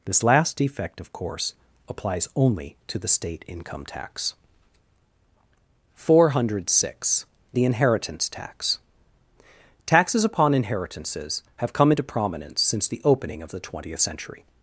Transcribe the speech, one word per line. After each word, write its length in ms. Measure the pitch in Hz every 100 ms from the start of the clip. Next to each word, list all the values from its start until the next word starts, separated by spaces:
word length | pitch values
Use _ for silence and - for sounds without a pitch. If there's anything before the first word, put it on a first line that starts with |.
This 180 | - 95
last 340 | 113 139 160 -
defect 420 | 143 - 87 -
of 140 | -
course 400 | - 90 - - _ _ _ -
applies 400 | - 101 90 -
only 420 | - 135 95 71 - -
to 100 | -
the 100 | 104
state 380 | - 87 82 -
income 380 | 87 - 71
tax. 480 | 71 - - - - - _ _ _ _ _ _ _ _ _ _ _ _ _ _ _
Four 360 | _ - 160 165
hundred 380 | 135 117 104 87
six. 560 | - - - - - - _ _
THE 140 | 123
INHERITANCE 640 | 127 117 135 107 - 80 -
TAX. 480 | - - - - - _ _ _ _ _ _ - - _ _ -
Taxes 360 | 165 180 233
upon 300 | 214 - 151
inheritances 920 | 139 101 98 90 - - - 76 - _ -
have 160 | 120
come 180 | - 147
into 140 | 151
prominence 580 | 139 120 104 82 73 -
since 280 | - 107 -
the 120 | 117
opening 360 | 143 135 80 76
of 120 | 80
the 80 | 92
twentieth 420 | - 78 80 80
century. 460 | - 78 - - _ _